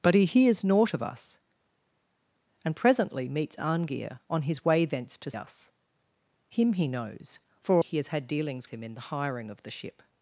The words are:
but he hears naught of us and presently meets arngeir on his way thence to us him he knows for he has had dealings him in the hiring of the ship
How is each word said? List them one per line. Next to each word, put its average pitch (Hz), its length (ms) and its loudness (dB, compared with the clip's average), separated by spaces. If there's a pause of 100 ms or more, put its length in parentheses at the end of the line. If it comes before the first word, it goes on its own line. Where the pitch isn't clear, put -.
but 175 140 6
he 202 100 8
hears 247 380 4
naught 202 320 4
of 120 80 -6
us - 340 -10 (1300)
and 160 120 -4
presently 220 520 2
meets 147 300 -4
arngeir 151 720 -4
on 160 140 -2
his 143 200 -4
way 165 220 4
thence 127 320 -6
to - 160 -10
us - 380 -14 (800)
him 233 240 2
he 180 140 0
knows 123 520 -8 (220)
for 180 200 4
he 165 180 0
has 147 120 -2
had 143 200 -6
dealings 147 420 -6
him 113 140 -12
in 113 120 -12
the 120 140 -14
hiring 135 400 -6
of 104 140 -14
the 110 80 -12
ship - 320 -14 (180)